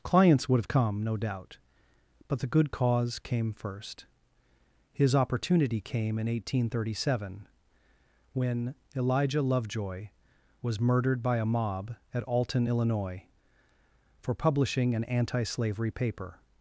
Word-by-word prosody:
Clients 175 -7 +6
would 130 - +6
have 115 - -2
come, 110 -6 +1
no 110 0 -1
doubt, 100 -3 -6 0.7
but 140 - -2
the 135 - -3
good 155 +3 +3
cause 120 -1 +1
came 115 -2 -2
first. 105 -1 -10 0.8
His 140 -1 +3
opportunity 130 -1 +2
came 110 +1 -3
in 110 0 -2
eighteen 115 +1 -1
thirty 110 +2 -3
seven, 105 -6 -3 0.8
when 125 +1 -2 0.2
Elijah 135 +3 +2
Lovejoy 105 -6 -2 0.5
was 115 -3 -3
murdered 125 +1 +3
by 125 -1 +1
a 110 - -1
mob 110 -1 -2 0.2
at 120 - -2
Alton, 120 0 +1
Illinois, 115 -6 -1 1.0
for 125 - -2
publishing 135 -5 +2
an 115 +1 -1
anti 120 0 0
slavery 110 0 -2
paper. 115 -6 -5
120 Hz, 130 wpm, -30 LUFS, 110-130 Hz, 1.0 s, Clients